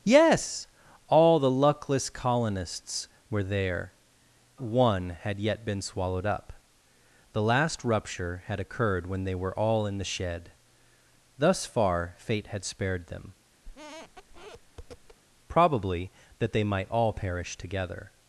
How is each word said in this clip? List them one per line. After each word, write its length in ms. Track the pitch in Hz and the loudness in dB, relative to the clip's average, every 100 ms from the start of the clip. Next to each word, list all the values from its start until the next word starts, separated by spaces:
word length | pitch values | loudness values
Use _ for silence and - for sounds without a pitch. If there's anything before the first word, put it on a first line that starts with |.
Yes! 640 | 196 269 330 214 - - - _ - - - | 8 8 8 4 0 -10 -12 _ -20 -20 4
all 280 | 147 165 165 | 6 8 6
the 120 | 135 | 4
luckless 580 | 131 147 143 - 135 - | 4 4 2 -2 -2 -2
colonists 1000 | - 127 123 113 95 87 - - - - _ _ | -4 0 0 0 -2 -6 -10 -8 -10 -10 _ _
were 140 | 107 | -4
there. 500 | 95 101 95 90 92 _ _ _ _ _ _ - | 0 0 0 -2 -6 _ _ _ _ _ _ -12
One 560 | 120 120 123 95 90 85 | -2 4 4 2 -4 -6
had 180 | 107 101 | -6 -2
yet 240 | 104 101 | -2 -2
been 180 | 110 98 | -4 -6
swallowed 440 | - - 92 92 | -6 -4 -2 -2
up. 280 | 101 98 - - _ _ _ _ _ _ _ | -2 -4 -8 -20 _ _ _ _ _ _ _
The 80 | 113 | -2
last 420 | 107 123 160 - | 2 2 0 -2
rupture 600 | 123 107 - - 87 87 - | 0 0 -2 -8 -6 -8 -8
had 120 | 98 | -8
occurred 460 | 95 - 113 92 | -6 -2 0 0
when 200 | 87 95 | -2 -4
they 100 | 95 | -4
were 220 | 92 92 - | -4 -4 -2
all 280 | 110 110 | 0 0
in 140 | 104 98 | -2 -4
the 40 | |
shed. 480 | 92 - 90 85 87 _ _ _ _ _ _ _ _ - | -6 -6 -6 -6 -12 _ _ _ _ _ _ _ _ 0
Thus 280 | 151 185 | 2 2
far 500 | - 123 98 87 87 - | -2 2 2 2 -2 -8
fate 300 | - 107 - | -4 -4 -4
had 160 | 104 | -8
spared 440 | - - 95 92 85 | -8 -4 -4 -4 -6
them, 260 | 90 95 - _ _ - - 302 311 - - _ - 381 494 _ - - 480 - - _ _ _ | -14 -16 -20 _ _ -18 -16 -16 -16 -18 -20 _ -20 -18 -20 _ -20 -20 -20 -20 -20 _ _ _
probably 640 | 160 170 131 95 87 92 - - - | 4 4 2 -2 -4 -6 -14 -20 -4
that 160 | 113 | -2
they 100 | 113 | 0
might 260 | 104 98 95 | 0 -2 -2
all 220 | 117 113 | 0 0
perish 460 | - 95 87 90 - | 0 -6 -4 -8 -12
together. 540 | 87 95 90 92 101 _ | -8 -6 -6 -8 -14 _